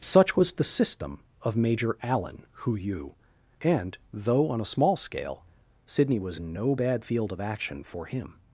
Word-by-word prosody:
Such 190 +2 +7
was 180 -1 +5
the - - 0
system 70 +1 +4 0.2
of 115 -1 -2
Major 115 0 +1
Allen; - - -3
hu 120 - -4
yu 95 -8 -7 0.5
and, 150 - 0 0.2
though 120 +8 +1
on 115 -2 -2
a - - -5
small 95 - +3
scale, - - -6 0.4
Sydney 140 -5 +2
was 90 -4 -8
no 95 +12 -2
bad 125 -3 -1
field 115 -3 -2
of 95 - -8
action 100 -9 -6
for - - -11
him. - - -9
115 Hz, 170 wpm, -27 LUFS, 95-130 Hz, 0.5 s, Such